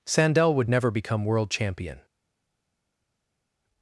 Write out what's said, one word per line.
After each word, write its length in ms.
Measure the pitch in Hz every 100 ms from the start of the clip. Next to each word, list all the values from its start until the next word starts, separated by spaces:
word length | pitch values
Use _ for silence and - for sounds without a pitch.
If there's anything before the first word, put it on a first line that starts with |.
Sandel 500 | - - 160 151 165
would 160 | 139 113
never 220 | 123 120
become 340 | 107 - 110
world 240 | 104 113 107
champion. 500 | - 104 90 85 67 _ _ _ _ _ _ _ _ _ _ _ _ _ _ _ _ _ _